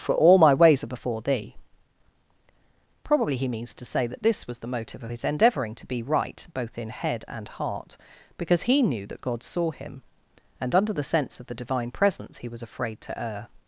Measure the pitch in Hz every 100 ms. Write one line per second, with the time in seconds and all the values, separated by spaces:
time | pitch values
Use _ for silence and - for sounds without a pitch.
0 | - - 160 185 156 139 170 139 120 123
1 | 131 110 120 127 107 - - _ _ _
2 | _ _ _ _ _ _ _ _ _ _
3 | - 294 190 127 131 113 120 - 120 143
4 | 120 120 226 220 - 120 120 123 113 -
5 | 117 120 147 147 233 165 110 113 - 123
6 | 120 147 - - - - 117 - 113 -
7 | 160 117 - 113 104 - 143 101 - -
8 | - - _ - 170 170 - 277 220 113
9 | 98 - - 120 - 180 165 147 - -
10 | _ _ _ _ _ _ 123 175 208 170
11 | 139 160 135 - 127 120 120 131 120 -
12 | 202 - - - 120 117 117 - 117 107
13 | - - 117 104 - -